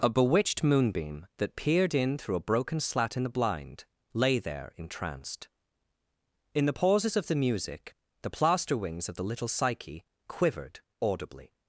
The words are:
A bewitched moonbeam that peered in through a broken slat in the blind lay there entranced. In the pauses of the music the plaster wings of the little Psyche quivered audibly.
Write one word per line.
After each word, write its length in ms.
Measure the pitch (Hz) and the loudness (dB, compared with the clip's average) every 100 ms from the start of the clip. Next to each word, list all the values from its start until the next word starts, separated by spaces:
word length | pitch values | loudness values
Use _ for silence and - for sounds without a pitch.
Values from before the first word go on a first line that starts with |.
A 60 | 123 | 4
bewitched 540 | 120 127 170 - - | 6 6 6 4 2
moonbeam 640 | 147 139 120 92 76 73 85 - | 4 6 4 2 -4 -8 -12 -4
that 180 | 101 | -4
peered 380 | - 143 170 185 | -2 0 2 2
in 240 | 147 127 143 | 2 0 -2
through 180 | - | -2
a 40 | 90 | -2
broken 400 | - 113 131 160 | 2 0 0 -4
slat 360 | - 127 117 | -2 -2 -2
in 80 | 127 | -2
the 60 | 127 | -2
blind 560 | 123 113 82 67 - - _ _ | 0 0 0 -6 -14 -20 _ _
lay 240 | 113 131 127 | 0 2 2
there 340 | 85 71 67 - | 0 -6 -10 -12
entranced. 720 | 82 - 87 69 - - - _ _ _ _ _ _ _ _ _ _ | -12 -6 -6 -6 -12 -14 -18 _ _ _ _ _ _ _ _ _ _
In 100 | 151 | 0
the 80 | 143 | 0
pauses 480 | - 185 208 214 208 | 2 4 4 2 -2
of 100 | - | -2
the 80 | |
music 600 | 151 127 107 - 71 - _ _ _ | 0 2 0 -4 -10 -16 _ _ _
the 80 | 104 | -10
plaster 500 | - 156 180 - 123 | 0 2 2 0 -2
wings 300 | 95 85 - | -2 -6 -8
of 80 | |
the 80 | 90 | -6
little 240 | 95 117 117 | -6 -4 -6
Psyche 560 | - 127 117 - 78 _ _ - | -2 -2 -2 -10 -14 _ _ -18
quivered 540 | - 175 82 67 - _ _ | 0 0 0 -12 -16 _ _
audibly. 540 | 110 92 73 67 64 _ | -2 0 -6 -12 -20 _